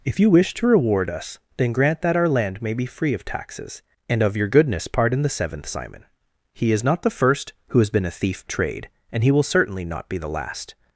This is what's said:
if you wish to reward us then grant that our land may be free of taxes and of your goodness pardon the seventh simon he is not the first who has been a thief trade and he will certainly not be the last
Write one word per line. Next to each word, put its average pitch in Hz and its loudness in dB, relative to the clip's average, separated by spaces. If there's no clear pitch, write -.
if - -2
you 214 6
wish 180 6
to 233 0
reward 110 4
us - -12
then 120 0
grant 143 0
that 170 0
our 175 2
land 107 0
may 113 -4
be 123 -4
free 143 -4
of 98 -6
taxes - -10
and 113 2
of 101 0
your 104 0
goodness 123 4
pardon 120 0
the 147 0
seventh 78 -6
simon 60 -12
he 113 0
is 107 0
not 143 0
the 233 2
first - 0
who 127 4
has 107 4
been 98 0
a 85 -6
thief - -6
trade 62 -4
and 113 -2
he 135 4
will 143 4
certainly 95 0
not 82 -8
be 92 -6
the 80 -6
last - -8